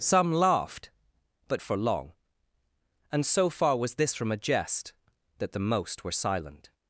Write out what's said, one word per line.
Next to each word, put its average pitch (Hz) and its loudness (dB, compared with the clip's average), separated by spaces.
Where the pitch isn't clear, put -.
Some 180 4
laughed, 165 2
but - -2
for - -2
long, 98 -2
and 147 0
so 185 2
far 151 0
was 120 -2
this 151 0
from 110 -2
a 107 -2
jest - -2
that - -6
the 101 -4
most 101 -2
were 90 -6
silent. 78 -4